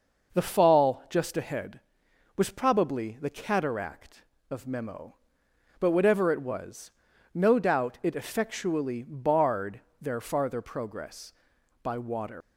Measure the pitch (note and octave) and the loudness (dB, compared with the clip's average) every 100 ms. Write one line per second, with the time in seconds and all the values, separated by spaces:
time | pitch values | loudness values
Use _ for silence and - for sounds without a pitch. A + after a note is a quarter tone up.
0 | _ _ _ F3+ - - E3+ D#3 C#3 B2+ | _ _ _ -4 0 6 8 8 6 0
1 | - F3 D#3+ D#3+ - C3 G2 - _ _ | -2 -2 0 -6 -4 -8 -8 -16 _ _
2 | _ _ _ - F#3+ - C4 G#3+ D3+ C3 | _ _ _ -2 -2 2 2 2 2 -2
3 | A2 A#2+ C#3+ - - G3+ D#3 A2 F2+ - | -6 -6 -8 -8 -2 0 0 -4 -6 -10
4 | - - _ _ _ C3 B2+ B2+ A2+ F#2+ | -20 -20 _ _ _ -10 -6 -8 -8 -12
5 | E2 _ _ _ _ _ _ _ F3+ E3+ | -16 _ _ _ _ _ _ _ 2 6
6 | G3+ G3+ F3 C#3+ B2+ G2 F#2 F#2 - _ | 4 4 2 0 -2 -6 -8 -16 -20 _
7 | _ _ _ F3 G3 A#3+ F#3 C#3+ B2+ - | _ _ _ 0 4 4 4 0 0 -2
8 | F3+ D3 - - A3 - F#3+ D#3 C3+ B2 | -4 -4 -6 -4 -4 -4 -2 -2 -2 -6
9 | C3 C#3+ C#3 D#3 D3 G#2 G2+ G2+ _ _ | -10 -4 2 4 4 0 -4 -10 _ _
10 | C#3 A#2 - D3 C3+ A#2+ - C#3+ A2 G#2 | -8 -6 -2 -2 0 -4 -6 -8 -8 -8
11 | D2 - - _ _ _ _ _ B2+ A#2+ | -12 -14 -20 _ _ _ _ _ -8 -6
12 | A#2 A#2 G#2 F#2 - | -6 -6 -6 -10 -18